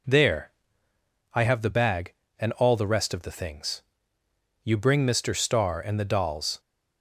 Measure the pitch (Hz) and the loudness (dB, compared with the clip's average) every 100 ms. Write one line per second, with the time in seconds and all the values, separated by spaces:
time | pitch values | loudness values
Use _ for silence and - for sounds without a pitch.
0 | - 139 131 78 - _ _ _ _ _ | 4 6 6 2 -6 _ _ _ _ _
1 | _ _ _ 120 117 123 110 120 117 87 | _ _ _ 0 2 2 0 2 2 0
2 | 90 _ _ _ 110 - 123 117 101 107 | -6 _ _ _ -6 0 2 2 0 0
3 | - 92 87 - 85 76 - - _ _ | -2 -6 -8 -10 -10 -8 -10 -10 _ _
4 | _ _ _ _ _ _ 110 107 131 143 | _ _ _ _ _ _ -2 0 2 2
5 | 127 117 - - - 117 95 85 104 107 | 2 0 -2 -4 0 0 0 -2 -4 -4
6 | 101 104 85 76 - - _ _ _ _ | 0 0 -2 -4 -8 -8 _ _ _ _